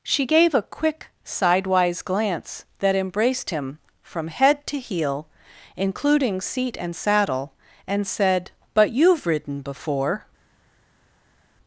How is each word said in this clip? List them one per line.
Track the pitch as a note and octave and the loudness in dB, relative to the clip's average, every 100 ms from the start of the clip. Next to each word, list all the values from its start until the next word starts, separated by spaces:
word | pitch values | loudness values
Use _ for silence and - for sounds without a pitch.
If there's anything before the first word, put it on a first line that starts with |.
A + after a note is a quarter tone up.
She | - - | -4 -4
gave | C4 D#4 E4+ | 2 4 4
a | B3 | 2
quick | - - D#4 D#4 - _ | -2 -2 -2 -2 -20 _
sidewise | - - F3+ F#3 F#3+ F#3 F3+ F3 | -12 -2 2 2 2 2 2 -2
glance | - F#3+ A3 E3 - - _ _ | -4 -2 -2 -4 -8 -18 _ _
that | G3 | 0
embraced | F#3+ F#3+ G3+ A#3 B3+ - | 0 -2 0 0 -2 -6
him | D#3+ C3+ D#3 _ _ | -6 -6 -10 _ _
from | - F3 D#3 | -10 -8 -8
head | - C4+ D4 - | 2 2 2 -4
to | C#4+ | -8
heel, | - F3 D3 C#3 D#3+ _ - - - | -4 -2 -2 -2 -8 _ -20 -20 -20
including | - F#3+ F#3+ C#4+ D4 B3 F#3+ | -4 -4 0 2 4 4 0
seat | - - B3+ - | -4 -4 -4 -4
and | F3 | -8
saddle, | E3+ G#3 G#3 G3 C3 C#3+ _ _ _ | -4 0 2 2 -2 -6 _ _ _
and | - G3+ G3 | -4 -4 -2
said: | - G3 F#3 F3+ _ _ | 0 2 2 -2 _ _
"But | - G#3 | 2 2
you've | A#3 E4+ F4 E3+ | 4 4 4 0
ridden | D3+ - C#3+ | -2 -2 -8
before." | C#3 C#3 - C#3 C3+ G#3+ - _ _ _ _ _ _ _ _ _ _ _ _ _ | -8 -8 -4 -2 -2 -4 -8 _ _ _ _ _ _ _ _ _ _ _ _ _